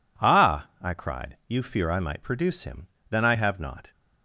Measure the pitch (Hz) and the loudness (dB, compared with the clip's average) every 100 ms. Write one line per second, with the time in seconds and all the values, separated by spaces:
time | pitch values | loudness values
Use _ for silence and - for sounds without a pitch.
0 | _ - 110 185 135 73 - _ 92 82 | _ 0 4 6 6 2 -8 _ -8 -6
1 | - 64 - - _ 117 - 110 82 90 | -6 -8 -12 -16 _ -6 -2 -2 0 0
2 | 80 78 - 127 175 175 - 82 90 _ | -2 -6 -6 -2 -2 -4 -10 -12 -18 _
3 | _ 110 117 113 104 95 71 - - _ | _ 2 2 4 0 -2 -10 -10 -20 _
4 | _ _ | _ _